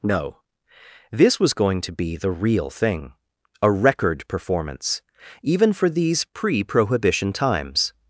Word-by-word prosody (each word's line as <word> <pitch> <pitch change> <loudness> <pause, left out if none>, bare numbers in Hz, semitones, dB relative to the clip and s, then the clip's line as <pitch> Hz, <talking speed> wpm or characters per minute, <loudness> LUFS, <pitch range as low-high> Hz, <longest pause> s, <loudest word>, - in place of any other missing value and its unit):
No, 485 - -2 0.7
this 260 +3 +5
was - - +3
going 95 -3 0
to 90 - -6
be 85 -1 -5
the 95 +3 -3
real 100 -3 -1
thing 80 - -3 0.5
a 105 0 +5
record 95 - +1
performance, 80 -7 -4 0.4
even 205 +8 +3
for 185 -1 +1
these 170 +1 0
pre 210 - -1
prohibition 110 -3 +1
times. 85 - 0
105 Hz, 135 wpm, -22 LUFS, -, 0.7 s, this